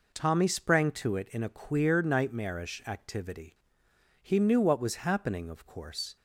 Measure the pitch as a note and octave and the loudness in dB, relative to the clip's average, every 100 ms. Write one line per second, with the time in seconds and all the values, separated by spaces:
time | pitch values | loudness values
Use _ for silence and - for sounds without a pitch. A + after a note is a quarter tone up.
0 | _ - D#3 E3 F3+ - - D#3+ D3+ - | _ -4 0 2 2 0 4 4 4 0
1 | A#2+ F#2+ G2 A#2 A2 - - D3 D3+ E3 | -2 -2 -4 -6 -6 -8 -2 2 4 4
2 | E3 C3 C3+ A#2 G2+ F2 F2 - - G2+ | 2 2 0 -2 -4 -4 -8 -10 -8 -10
3 | - G#2+ F2+ F2 E2 _ _ _ _ _ | -6 -8 -8 -12 -14 _ _ _ _ _
4 | _ _ - G3 G#3 A#3+ F#3+ C3+ A#2+ - | _ _ -2 2 4 4 4 2 0 -2
5 | E3 G3 - F2+ E2+ E2 - - D#2+ - | -2 -2 -2 -4 -6 -12 -14 -14 -12 -10
6 | G2+ - | -12 -12